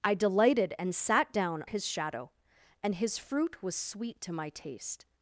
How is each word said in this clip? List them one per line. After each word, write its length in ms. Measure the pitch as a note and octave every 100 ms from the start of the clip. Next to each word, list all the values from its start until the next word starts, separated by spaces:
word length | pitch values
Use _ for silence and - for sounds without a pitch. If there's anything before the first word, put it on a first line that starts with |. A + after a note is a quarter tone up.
I 120 | G#3
delighted 580 | G3 G#3 F#3+ A#3 A#3+ F#3 -
and 160 | F3+
sat 360 | F3 - A3+ D4+
down 320 | G#3+ F3+ D#3+
His 200 | - G#3
shadow, 440 | - - D#3 A#2+ B2 _ _ _ _ _
And 120 | G#3
His 220 | F3+ A3 -
fruit 460 | - C#4 E4 -
was 120 | F#3
sweet 460 | - - G3+ A#3 -
to 120 | -
my 180 | E3 D3+
taste. 560 | - D3+ A#2+ - - - _